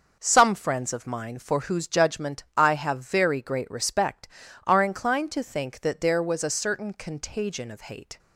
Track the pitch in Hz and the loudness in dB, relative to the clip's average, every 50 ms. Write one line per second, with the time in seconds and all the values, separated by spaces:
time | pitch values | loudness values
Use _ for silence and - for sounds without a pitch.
0 | _ _ _ _ - - - 254 226 220 202 - - 160 135 127 127 - - 117 | _ _ _ _ -2 4 6 8 8 6 4 -2 -2 -2 -2 -2 -4 -6 -6 -8
1 | - 123 120 113 113 113 120 120 - - 151 143 - - 185 175 160 - - 170 | -6 -8 -8 -6 -8 -10 -10 -12 -4 -2 -2 -2 0 -2 -4 -4 -2 -2 4 4
2 | 165 160 - - 151 143 143 - - _ _ - 156 151 151 143 143 151 135 131 | 4 4 2 -4 -6 -8 -8 -8 -14 _ _ 4 4 4 4 2 -2 -4 -4 -4
3 | 131 - - 190 190 170 147 135 123 - 135 131 120 - - 120 - - - 202 | -4 -2 2 2 2 2 2 -2 -4 -4 -4 -4 -4 -6 -6 -4 -4 -2 0 0
4 | 196 156 - _ - - - - - - - - _ - 185 196 196 196 190 - | 0 0 -2 _ -20 -20 -20 -20 -20 -20 -20 -8 _ 4 4 4 4 2 -2 -2
5 | - 240 254 285 311 311 - 294 247 - - 147 135 127 - - - 156 - - | 0 0 0 0 -2 -4 -4 -6 -6 -4 -4 -6 -6 -6 -8 -4 -2 -2 -2 2
6 | - 165 165 170 170 170 165 160 170 151 - - - 208 208 - 214 208 190 - | 2 2 2 2 2 0 -2 -2 -2 -2 -2 -2 -2 -2 -4 -4 -6 -10 -10 -10
7 | - 180 156 147 - - - 220 208 202 - - 120 117 107 - - - 107 - | -10 -10 -10 -10 -10 -8 -6 -4 -4 -4 -6 -8 -10 -10 -12 -16 -14 -14 -14 -14
8 | - _ - _ _ _ _ | -14 _ -20 _ _ _ _